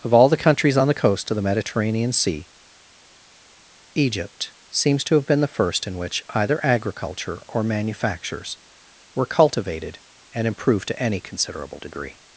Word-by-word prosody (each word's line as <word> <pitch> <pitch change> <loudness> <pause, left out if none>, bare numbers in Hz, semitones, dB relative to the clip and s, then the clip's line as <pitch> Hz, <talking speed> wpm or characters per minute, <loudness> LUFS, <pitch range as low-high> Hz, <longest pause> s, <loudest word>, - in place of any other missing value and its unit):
Of 120 -1 +3
all 125 +3 +10
the 160 - +3
countries 145 -3 +4
on 135 0 +5
the 145 - +3
coast 100 - +1
of 110 - -1
the 105 - -2
Mediterranean 110 +3 -1
sea, 95 -10 +1 1.5
Egypt 130 -9 -2 0.2
seems 140 -1 +2
to 160 - +3
have 145 -2 +4
been 145 0 +3
the 145 - +2
first 105 -9 -1
in 95 -3 -7
which 90 0 -4
either 145 +9 0
agriculture 120 -6 -2
or 115 - -2
manufactures 110 -1 -4 0.6
were - - 0
cultivated 80 0 +1 0.4
and 115 -1 -2
improved 110 -1 0
to - - -5
any 110 -7 -1
considerable - - -5
degree. - - -11
115 Hz, 155 wpm, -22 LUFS, 105-140 Hz, 1.5 s, all